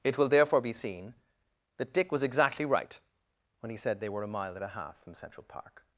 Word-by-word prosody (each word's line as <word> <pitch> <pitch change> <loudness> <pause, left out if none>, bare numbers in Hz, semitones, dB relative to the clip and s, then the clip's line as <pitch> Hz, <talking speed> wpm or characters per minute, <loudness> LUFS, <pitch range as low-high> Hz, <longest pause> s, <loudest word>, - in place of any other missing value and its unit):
It 135 +1 0
will 145 -1 +4
therefore 145 -1 +6
be 120 -1 -5
seen 100 -2 -9 0.6
that 130 0 -7
Dick 185 0 +2
was 145 -1 0
exactly 140 +2 +2
right, 140 - -1 0.6
when 115 - -12
he 115 - -9
said 105 0 -3
they 110 -1 -6
were 105 +1 -6
a - - -7
mile 100 -3 -6
and 95 - -10
a 100 - -6
half - - -12
from - - -19
Central - - -16
Park. - - -18
120 Hz, 230 wpm, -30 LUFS, 105-140 Hz, 0.6 s, therefore